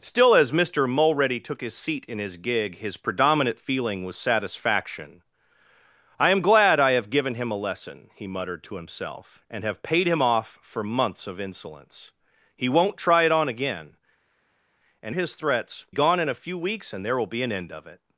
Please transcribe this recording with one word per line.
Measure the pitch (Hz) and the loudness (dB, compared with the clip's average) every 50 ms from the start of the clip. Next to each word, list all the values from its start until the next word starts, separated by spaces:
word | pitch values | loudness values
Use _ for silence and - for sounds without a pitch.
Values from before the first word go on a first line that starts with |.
| - | -12
Still | - - 240 247 254 220 | -2 4 6 6 8 8
as | 175 147 117 | 8 6 6
Mister | 135 165 175 - - 151 135 | 2 0 0 2 2 0 0
Mulready | 123 127 143 156 160 156 139 139 127 127 117 | 2 2 2 4 4 4 2 0 0 0 -4
took | - - 147 - | -6 -8 -8 -6
his | 135 113 - | -6 -8 -8
seat | - - - 160 131 - | -6 -6 -6 -6 -6 -8
in | - 120 | -8 -8
his | 104 104 98 87 | -6 -6 -8 -8
gig | 85 87 120 120 113 104 101 - | -8 -4 -2 0 0 -2 -2 -6
his | - 104 104 92 | -8 -8 -8 -10
predominant | - - 117 98 110 135 147 156 151 135 120 113 - | -4 -6 -4 2 4 4 4 6 4 2 0 -2 -4
feeling | - - 131 131 120 113 101 95 92 | -4 -4 -2 -2 0 -2 -4 -4 -6
was | 92 90 | -8 -8
satisfaction. | - - 127 117 110 101 92 - - - 117 107 98 - - - - 76 73 82 87 _ _ _ _ _ _ _ _ _ _ _ _ _ _ _ _ _ _ _ - | -4 0 2 2 2 0 -2 -10 -4 0 0 0 0 -2 -4 -12 -12 -12 -16 -18 -20 _ _ _ _ _ _ _ _ _ _ _ _ _ _ _ _ _ _ _ 0
"I | 139 170 | 2 4
am | 190 196 | 4 4
glad | 151 180 220 220 208 190 165 143 | 4 6 6 6 6 6 6 4
I | 139 131 127 | 4 4 4
have | 123 107 104 | 2 0 0
given | 120 143 131 135 117 | 0 0 0 0 -4
him | 117 123 117 | -4 -4 -4
a | 107 101 | -4 -2
lesson," | 104 98 90 - - 120 71 64 - _ _ | -2 -4 -4 -6 -10 -14 -14 -16 -20 _ _
he | - 104 | -12 -10
muttered | 95 92 92 92 90 87 78 - | -8 -6 -6 -6 -6 -8 -10 -10
to | - 101 | -12 -10
himself, | 90 82 80 - - 92 78 - - - - - - _ | -10 -10 -12 -10 -8 -8 -8 -10 -12 -16 -20 -20 -20 _
"and | _ 117 104 101 | _ -10 -6 -4
have | 107 98 - - | -4 -6 -6 -4
paid | - 160 170 190 | -2 0 0 2
him | 175 170 156 | 2 2 2
off | 135 120 117 110 110 - - _ _ | 2 2 2 2 0 -4 -20 _ _
for | - - 117 104 | -10 -8 -6 -6
months | 104 117 131 131 104 90 - - | -2 0 0 0 0 -2 -8 -12
of | 104 90 92 | -10 -8 -8
insolence. | 101 95 90 - - 80 78 71 67 _ - - - - _ _ _ _ _ _ _ _ _ | -8 -8 -8 -12 -14 -14 -16 -16 -20 _ -18 -18 -18 -20 _ _ _ _ _ _ _ _ _
He | _ 127 | _ -2
won't | 127 131 165 180 202 - | 2 4 4 2 2 -2
try | - - 175 170 170 165 | -2 2 4 4 4 4
it | 160 | 4
on | 160 160 156 | 4 2 2
again, | 143 113 117 135 139 101 82 78 73 _ _ _ _ _ _ _ _ _ _ _ _ _ _ _ _ _ _ _ _ _ _ | 0 -2 -4 -4 -4 -4 -8 -10 -16 _ _ _ _ _ _ _ _ _ _ _ _ _ _ _ _ _ _ _ _ _ _
and | - 110 | -12 -8
his | 117 180 180 151 - | -4 -4 -4 -4 -6
threats, | - 156 147 131 117 - - - - - _ | -4 -2 0 0 0 -2 -6 -14 -18 -18 _
gone | - - 143 160 175 180 | -2 0 2 2 2 2
in | 165 143 | 0 -2
a | 123 - | -4 -6
few | - 165 180 | -8 -10 -8
weeks, | 175 165 190 220 208 - - - | -6 -6 -6 -6 -6 -10 -12 -10
and | 95 95 | -8 -4
there | 110 127 131 | -4 -2 -2
will | 113 | -2
be | 92 113 117 | -4 -4 -6
an | 127 123 | -4 -4
end | 107 95 90 78 | -4 -6 -6 -10
of | 82 78 _ 82 | -14 -16 _ -18
it." | 85 _ _ _ _ | -20 _ _ _ _